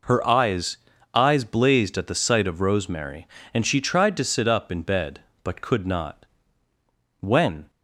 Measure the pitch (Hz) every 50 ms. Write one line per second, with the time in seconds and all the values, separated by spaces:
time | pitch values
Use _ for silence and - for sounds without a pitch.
0 | _ - 123 120 - 120 117 127 127 107 95 90 85 - - _ _ _ _ _
1 | _ _ - 120 127 143 151 143 120 104 - 113 123 135 139 127 107 92 - 95
2 | 87 - 87 - - - 120 110 98 92 82 87 95 95 101 104 95 - 87 78
3 | 73 69 69 80 - _ - - - - - 117 113 - - 139 135 - - 175
4 | 196 214 180 151 131 - - - 113 113 113 113 - - 90 85 80 - 98 92
5 | 82 71 - - _ _ _ _ _ 90 90 - - - 131 110 90 92 92 87
6 | 80 71 - _ _ _ _ _ _ _ _ _ _ _ _ _ _ _ _ _
7 | _ _ _ _ - 98 113 156 175 113 82 76 78 - _ _